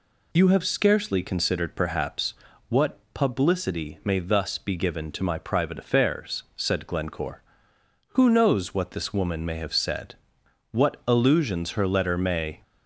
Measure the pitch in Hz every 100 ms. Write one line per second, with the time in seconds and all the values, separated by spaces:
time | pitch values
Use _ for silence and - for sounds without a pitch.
0 | _ _ _ 170 185 185 - - 202 208
1 | 208 95 92 90 - 85 85 - 87 82
2 | 73 - - - - _ _ 120 151 -
3 | _ - 135 123 147 180 - 85 76 80
4 | 101 95 87 104 92 - - 87 92 80
5 | 78 - 92 80 - 92 80 80 - 135
6 | 110 76 - - - - - 87 85 82
7 | 78 - 67 62 _ _ _ _ _ _
8 | _ - 254 226 226 110 90 98 90 98
9 | - 101 90 82 82 80 80 - - 73
10 | - - _ _ _ _ _ 110 143 -
11 | - 123 123 160 131 87 85 - 95 95
12 | 90 87 92 87 78 78 _ _